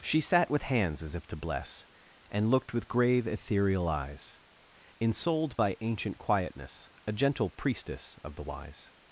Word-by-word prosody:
She 155 - +3
sat 175 +2 +5
with 150 0 +1
hands 95 - +1
as 80 +2 -5
if 85 - -6
to - - -6
bless, 75 - -4 0.4
And 105 +2 +2
looked 130 -2 +3
with 120 - -1
grave, 125 -1 +4
ethereal 100 -4 +1
eyes; 70 -3 -4 0.6
Ensouled 155 +5 +2
by 100 -2 +2
ancient 110 -1 -2
quietness, - - -1 0.2
A 105 - -1
gentle 130 -3 +2
priestess - - -3
of - - -9
the - - -8
Wise. - - -9
110 Hz, 160 wpm, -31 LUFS, 95-130 Hz, 0.6 s, sat